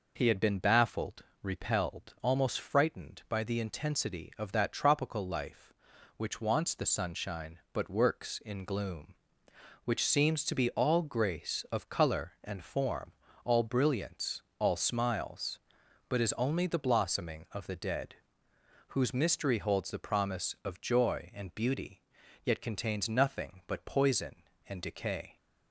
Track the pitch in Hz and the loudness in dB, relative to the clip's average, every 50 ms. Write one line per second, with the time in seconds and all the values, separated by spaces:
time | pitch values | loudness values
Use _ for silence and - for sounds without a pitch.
0 | _ _ _ - 127 117 107 95 - 104 101 95 - 101 107 120 120 - - 87 | _ _ _ 2 2 4 4 4 2 0 0 2 4 6 6 6 6 4 2 -4
1 | 76 - - - - _ _ _ - 98 92 - - - 117 104 92 78 - 87 | -4 -4 -6 -12 -20 _ _ _ -4 -4 -4 -4 -2 0 2 2 2 0 -4 -10
2 | _ - - _ - 123 131 135 135 127 - - - - - 143 151 160 _ 95 | _ -18 -14 _ 0 0 2 2 0 0 -2 -6 -8 2 2 2 2 2 _ -8
3 | 78 - - - - _ 113 110 113 110 117 117 113 110 - - - 151 147 - | -12 -12 -14 -18 -8 _ -4 -2 -2 0 -2 -2 -2 -4 -4 -4 -4 -2 -2 -2
4 | - 104 90 82 - - - - 107 98 - 110 101 - - - - 143 151 - | -4 -4 -6 -6 -10 -12 -8 -8 -8 -2 0 0 0 0 -2 2 4 4 4 4
5 | 135 - - 110 98 90 87 78 73 76 - - - - _ _ _ _ - - | 0 -6 -4 -4 -4 -2 -2 -4 -4 -6 -12 -18 -20 -20 _ _ _ _ -20 -20
6 | - - _ - 113 107 - - 113 107 113 147 170 - - - 98 - - - | -20 -20 _ -6 -4 -4 -4 -2 0 2 2 2 2 -2 -4 -2 -2 -2 0 -2
7 | 95 87 87 - - 98 85 82 78 80 87 - _ _ _ 107 98 - 92 104 | -2 -4 -4 -6 -6 -4 -6 -6 -6 -10 -12 -16 _ _ _ -4 -4 -2 2 4
8 | 120 120 - _ - - - - - 107 101 98 92 - 98 101 101 98 87 78 | 4 4 2 _ -10 -10 -10 -10 -8 -8 -8 -6 -4 -4 -2 -2 -2 -4 -6 -8
9 | 76 - - _ _ _ _ _ _ - _ - - - - _ _ - 120 - | -10 -16 -20 _ _ _ _ _ _ -20 _ -20 -20 -20 -20 _ _ -2 0 0
10 | - - - 147 147 156 160 156 - - 143 135 127 117 - - 123 143 165 175 | 0 2 4 4 4 4 2 0 -2 -2 0 2 2 2 2 2 4 4 4 2
11 | 165 143 - 117 110 98 85 82 - - - - - - - 104 - _ - - | 0 0 0 2 2 2 0 -4 -6 -8 -8 -8 -6 -4 -6 -6 -6 _ 2 2
12 | 156 139 101 78 76 85 _ _ - 104 104 95 - - - 139 139 120 87 - | 2 4 2 -2 -4 -6 _ _ -10 -8 -8 -8 -10 -4 -2 -2 0 0 -2 -4
13 | - - _ _ _ - - - _ 120 120 117 117 110 - 123 139 156 139 104 | -6 -10 _ _ _ -20 -20 -10 _ 2 4 4 4 2 2 4 4 4 2 0
14 | 80 - - - - - - - _ _ _ _ 107 101 90 - - - 123 117 | -4 -8 -8 -8 -8 -8 -8 -10 _ _ _ _ 2 2 2 2 0 -2 0 0
15 | 120 120 113 92 69 - - - - - - - _ _ _ _ _ _ _ _ | 0 2 0 0 -2 -6 -6 -8 -10 -10 -10 -12 _ _ _ _ _ _ _ _
16 | _ _ 127 117 117 107 - - 123 139 156 175 180 180 - 151 - 123 120 110 | _ _ 0 2 2 2 2 2 0 2 2 0 0 0 0 0 2 4 4 4
17 | 98 - - - 90 82 78 78 87 _ - 101 - - 92 87 - 95 85 73 | 4 2 -2 -4 -4 -6 -8 -10 -12 _ -10 -8 -6 -6 -6 -4 -2 -2 -2 -2
18 | 71 - - - _ _ _ _ _ _ _ _ _ _ - - _ _ - 135 | -4 -8 -12 -20 _ _ _ _ _ _ _ _ _ _ -20 -20 _ _ -2 0
19 | 131 117 - 123 147 175 - - - 143 123 104 85 107 101 98 92 - - 95 | 0 0 0 0 0 0 0 0 2 0 0 2 2 2 2 2 0 -2 -8 -8
20 | - - 110 101 101 98 95 95 - - - _ _ 98 90 - - - 120 123 | -4 0 0 0 0 0 -2 -4 -4 -6 -6 _ _ -8 -8 -6 -2 2 4 4
21 | 123 104 82 - - 90 - 101 101 90 _ - 110 123 135 - 78 - - _ | 6 4 2 -2 -6 -12 -10 -10 -10 -8 _ -2 0 0 0 -2 -4 -10 -12 _
22 | _ _ _ - - - - - _ 131 113 - - 123 107 - - 113 107 107 | _ _ _ -20 -20 -20 -20 -6 _ -2 -2 0 0 -4 -4 -2 -2 -2 -2 -2
23 | 101 110 110 123 139 135 - - 76 76 - 95 _ - 98 - _ - - 135 | -2 0 4 2 2 2 2 -6 -8 -8 -10 -20 _ -6 -6 -6 _ -2 0 2
24 | 139 143 123 - 82 69 - - _ _ _ _ _ - 101 92 - 87 - - | 4 4 2 0 -4 -6 -12 -16 _ _ _ _ _ -10 -10 -8 -8 -8 -10 -6
25 | - 110 95 82 - - - _ _ _ _ _ _ _ | -4 -4 -4 -4 -8 -14 -20 _ _ _ _ _ _ _